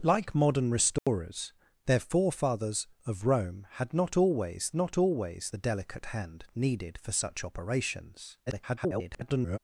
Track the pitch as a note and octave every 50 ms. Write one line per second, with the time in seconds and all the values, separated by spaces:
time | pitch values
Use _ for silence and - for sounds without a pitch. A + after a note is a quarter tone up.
0 | - D#3+ F#3 A3 G3 - - D3 D3 D3 C3+ C#3 B2+ A#2+ A#2+ A#2 - - - -
1 | _ C3+ A2+ F#2 E2 E2+ - - - - _ _ _ _ _ _ _ - B2+ A#2+
2 | - - - F3 F#3+ F#3 - - D3+ C3+ A#2+ G2+ A2 G#2+ G#2 - - - - _
3 | _ A#2+ G#2+ F#2 G2+ B2 C3+ A#2+ G2 F2+ F2 G2 G2+ - - - C3 A#2+ - E3+
4 | F3+ F3 - F3+ F#3 F#3+ E3 A#2 F#2+ F2 F2 F2 - - - D#3+ F3+ F3 - F3+
5 | F3+ F#3+ E3+ A#2+ G2+ E2+ F2 F2+ - - - G2 - A#2+ A2 G2 F#2 - - -
6 | - - - A2 G2 E2 E2 E2 - - _ A#2 B2+ C3+ B2 F#2+ F#2 E2 - -
7 | - - G#2 - - - - - - F2 _ F2+ F2 G2+ B2 C3 - - - -
8 | - A#2 - - - - - _ _ - - G#2 - - B2+ - - F3 - -
9 | F#2 F2 - - B2+ - C#3+ C3 B2 E2+ F#2 -